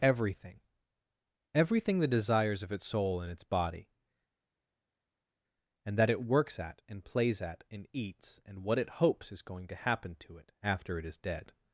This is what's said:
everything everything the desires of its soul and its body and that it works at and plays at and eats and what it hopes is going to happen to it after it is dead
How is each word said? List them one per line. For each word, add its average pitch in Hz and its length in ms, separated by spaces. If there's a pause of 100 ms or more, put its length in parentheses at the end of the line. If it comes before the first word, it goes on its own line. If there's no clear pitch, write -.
everything 117 600 (920)
everything 190 460
the 160 80
desires 110 560
of 92 80
its 101 160
soul 95 360
and 87 120
its - 100
body 85 460 (2000)
and 104 140
that 110 140
it 107 120
works 135 360
at - 280
and 101 160
plays 117 380
at 82 300
and 101 220
eats - 520
and 98 200
what 110 120
it - 220
hopes - 320
is 98 100
going 92 280
to - 60
happen 101 400
to - 220
it - 140 (100)
after 92 380
it 80 60
is 80 120
dead - 360 (220)